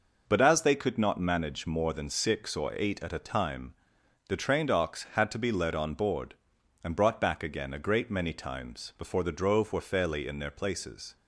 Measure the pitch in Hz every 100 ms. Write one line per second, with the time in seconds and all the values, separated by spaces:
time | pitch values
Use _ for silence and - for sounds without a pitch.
0 | _ _ _ 104 135 160 147 139 135 -
1 | 104 - 87 87 78 67 - 80 80 78
2 | 73 - 113 107 - 82 69 52 104 98
3 | 82 78 - 110 85 65 64 - _ _
4 | _ _ - 95 - 143 147 92 80 -
5 | - - 107 113 120 101 82 80 78 73
6 | 104 78 62 - _ _ _ _ 87 82
7 | 107 - 98 78 78 71 69 71 90 113
8 | 117 98 85 76 - 65 62 57 - -
9 | - 92 87 80 95 107 107 90 - 95
10 | 87 76 65 71 71 - 101 90 - 57
11 | - -